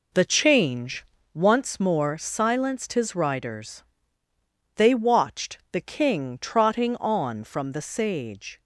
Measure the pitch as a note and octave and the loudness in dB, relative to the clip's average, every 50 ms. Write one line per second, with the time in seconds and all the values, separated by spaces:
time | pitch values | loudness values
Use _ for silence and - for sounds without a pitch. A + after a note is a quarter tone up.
0 | _ _ _ F#3 F3+ - - - - D#4 D4 B3+ F3+ C3+ B2 B2 A#2+ B2+ - - | _ _ _ 2 2 4 2 4 6 6 6 6 4 2 -2 -4 -6 -8 -10 -12
1 | - _ _ _ _ _ _ D#3 F3 G#3 A3+ C#4 B3+ - - - G3 F#3 E3+ D3+ | -14 _ _ _ _ _ _ 2 4 4 4 4 2 -4 -4 -2 0 2 2 2
2 | D3 D3 D3+ D#3+ - - - - A3 A3+ A#3+ B3+ C4 C4+ C4+ B3 - - - B3 | 2 0 -2 -4 -8 -8 -2 0 0 0 2 0 -2 -2 -4 -6 -8 -4 -2 -2
3 | A#3 G#3+ - F3+ D#3+ C#3+ C3+ C3 B2 B2 A2 G#2+ A2 - - - _ _ _ _ | -2 -2 -2 -2 0 0 0 -2 -6 -8 -10 -10 -12 -16 -18 -20 _ _ _ _
4 | _ _ _ _ _ _ _ _ _ _ _ _ _ _ _ - G#3+ A#3 C4 A#3 | _ _ _ _ _ _ _ _ _ _ _ _ _ _ _ 4 4 4 4 4
5 | G#3+ A#3+ A#3+ G#3 C#3 A2 - - - - - _ _ _ - F3+ - - - - | 2 2 2 2 2 0 -6 -12 -12 -12 -12 _ _ _ -8 -8 -8 -8 -2 0
6 | D4+ C#4 A3 D3+ C3+ B2+ B2 B2+ - - - A3+ G#3+ A3 A3+ A#3+ A#3+ A#3+ A#3+ - | 0 2 2 0 -4 -6 -8 -10 -12 -2 2 2 2 2 2 0 -2 -2 -2 -2
7 | - A3 A3 G3 D3 B2 A2+ G#2+ A2 - - D3+ C#3 C3+ C3 D3+ - - - - | -2 -2 0 0 -2 -2 -4 -6 -10 -8 -6 -6 -6 -4 -6 -8 -8 -8 -4 -4
8 | A3 G#3+ F#3+ D3 A#2+ A2+ G2+ G2+ - - - _ _ | -2 -2 -2 -4 -6 -8 -10 -12 -16 -18 -18 _ _